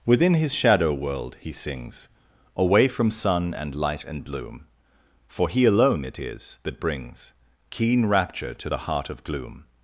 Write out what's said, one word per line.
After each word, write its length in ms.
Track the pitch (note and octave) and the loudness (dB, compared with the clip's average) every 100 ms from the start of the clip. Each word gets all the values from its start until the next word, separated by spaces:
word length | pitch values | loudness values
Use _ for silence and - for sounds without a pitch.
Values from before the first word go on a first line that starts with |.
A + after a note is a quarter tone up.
Within 300 | - B2 F3+ | 4 4 4
his 180 | E3 D#3 | 4 2
shadow 400 | - A#2+ G2 D#2+ | 2 4 4 4
world 440 | C#2+ C#2+ C2+ B1 - | 0 -4 -4 -6 -10
he 120 | D#2+ | -10
sings 580 | C#2+ D2+ C2 A#1 - - _ _ _ _ | -8 -6 -8 -10 -14 -18 _ _ _ _
Away 320 | - F#2 G2+ C3 | -2 4 6 4
from 240 | - A2+ | 2 2
sun 420 | - G2+ F2 F2 | 2 2 2 0
and 220 | - D2 | -4 -8
light 280 | C#2 D2+ D2+ | -2 -4 -4
and 200 | - D2+ | -8 -10
bloom, 420 | C#2 C#2 A1+ A#1+ - _ _ _ _ _ _ | -8 -8 -10 -14 -20 _ _ _ _ _ _
For 220 | - E2+ | -2 0
he 160 | B2 | 4
alone 400 | A#2+ G2+ C3+ F2+ | 4 6 4 2
it 140 | C2 - | -4 -8
is 400 | B1+ G#1+ - - | -10 -8 -10 -8
that 160 | D#2+ C#2+ | -10 -4
brings 540 | E2 C#2 A#1+ B1 - _ _ _ _ | -4 -4 -10 -16 -18 _ _ _ _
Keen 360 | - A#2 B2 A2 | -2 2 4 4
rapture 480 | G2 F2+ - B1+ | 2 2 -6 -10
to 160 | A#1+ D#2+ | -8 -6
the 100 | C#2+ | -4
heart 300 | - D2+ C#2 | -2 -4 -4
of 140 | C#2+ | -10
Gloom. 420 | - D2 A#1+ C2+ - _ | -6 -8 -8 -16 -20 _